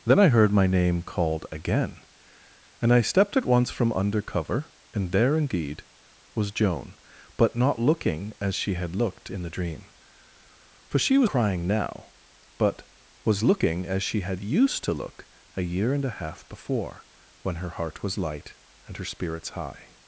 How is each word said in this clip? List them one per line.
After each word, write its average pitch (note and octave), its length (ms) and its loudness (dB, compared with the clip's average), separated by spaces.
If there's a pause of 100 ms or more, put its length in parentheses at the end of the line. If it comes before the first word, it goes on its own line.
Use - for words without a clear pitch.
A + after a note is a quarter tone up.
Then B2 140 6
I F#3+ 120 8
heard A2 220 6
my G2+ 140 6
name F2+ 380 4
called D#2+ 480 -2
again, F2 560 -4 (760)
and A#2 100 2
I B2 100 6
stepped - 360 2
at - 80 0
once B2 240 2
from A#2 240 0
under G2+ 300 0
cover, F#2 480 -4 (240)
and F#2+ 160 -2
there A#2+ 240 2
indeed F2 480 -2 (500)
was G#2 180 -2
Joan, F2+ 420 -2 (420)
but A#2 180 2
not B2 240 0
looking G#2+ 600 -2
as G2 140 -2
she - 200 -4
had F2 220 -4
looked G#2 340 -4
in G#2 120 -6
the E2 140 -8
dream. E2+ 340 -6 (960)
For - 120 0
she C4+ 200 2
was C4 120 4
crying G2+ 400 0
now, F#2+ 400 -2 (500)
but - 300 0 (380)
was G#2 180 2
looking F#2 420 2
as F#2+ 200 -2
she - 160 -2
had F#2+ 240 -6
used F#3 400 0
to F2 100 0
look B1 320 -10 (300)
a F#2+ 60 -2
year F#2 300 0
and C#3+ 120 -2
a B2 120 -6
half D#2+ 320 -10
before, G2 560 -8 (380)
when F2+ 140 -4
her E2+ 140 -6
heart E2 300 -8
was G2 160 -4
light D2+ 380 -6 (320)
and F#2 120 -12
her F2+ 60 -8
spirits E2 460 -6
high. - 460 -10 (120)